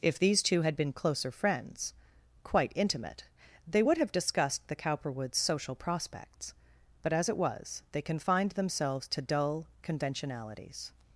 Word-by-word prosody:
If 165 - +3
these 195 +2 +6
two 175 -3 +4
had 160 -1 +2
been 145 -2 -1
closer 130 -1 0
friends, - - -1 0.5
quite - - +3
intimate, - - -1 0.4
they 210 +6 +5
would 315 +9 +6
have 300 -7 +1
discussed 165 -6 +1
the 150 - -6
Cowperwoods' 145 -5 -2
social 150 -6 +2
prospects; 175 +5 -6 0.5
but 160 0 +1
as 170 +7 +2
it 225 - -1
was, 65 - -3
they 145 - -2
confined 185 +5 +1
themselves 150 -9 -1
to 150 - -1
dull 150 +3 -1 0.2
conventionalities. 135 - -6
155 Hz, 145 wpm, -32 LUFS, 135-175 Hz, 0.5 s, these